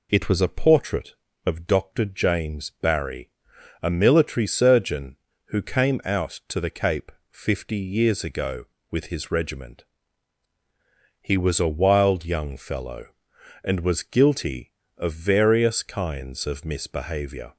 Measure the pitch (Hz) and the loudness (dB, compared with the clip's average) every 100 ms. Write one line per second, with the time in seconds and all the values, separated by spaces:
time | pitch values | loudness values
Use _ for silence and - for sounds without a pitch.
0 | _ 101 - 90 92 - 160 156 - 73 | _ 0 2 2 0 2 4 4 4 -6
1 | - _ _ _ - 82 85 95 - - | -6 _ _ _ -4 -4 0 0 0 -4
2 | 104 92 95 87 78 76 - _ 82 78 | -4 0 0 0 -2 -8 -10 _ 0 0
3 | 69 65 62 _ _ - - _ 87 87 | -2 -8 -14 _ _ -20 -20 _ -2 4
4 | 107 156 151 - 104 - 123 123 - 71 | 6 6 4 -2 -4 2 4 4 2 -8
5 | 67 - _ _ _ 104 - 135 135 131 | -8 -16 _ _ _ -6 -2 0 0 0
6 | - 98 78 - _ 90 85 - 92 76 | -2 -2 -4 -10 _ -6 -4 -2 -2 -2
7 | - - _ - - 101 - 107 92 104 | -6 -20 _ -8 -4 -2 -2 -6 -4 0
8 | 113 101 80 78 69 64 60 _ _ 82 | 0 0 -6 -6 -6 -6 -14 _ _ -6
9 | - 80 - 82 80 69 62 57 _ _ | -6 -8 -2 -2 -2 -8 -14 -18 _ _
10 | _ _ _ _ _ _ _ _ _ _ | _ _ _ _ _ _ _ _ _ _
11 | _ _ - 95 90 87 85 78 95 101 | _ _ -2 2 2 2 0 4 4 6
12 | 98 92 85 82 73 65 - 67 62 60 | 4 2 -2 -4 -4 -10 -10 -8 -8 -12
13 | 57 _ _ _ - - - 92 87 85 | -16 _ _ _ -20 -12 -4 -2 0 -2
14 | - 117 143 135 76 65 58 _ _ _ | -2 4 4 4 -6 -8 -12 _ _ _
15 | 85 78 85 98 107 113 117 - - - | -6 -4 2 4 6 4 2 -2 -8 -6
16 | 87 71 65 64 73 69 80 71 - 73 | -6 -6 -10 -8 -6 -6 -6 -8 -6 -8
17 | 69 78 71 67 58 | -6 -6 -6 -10 -12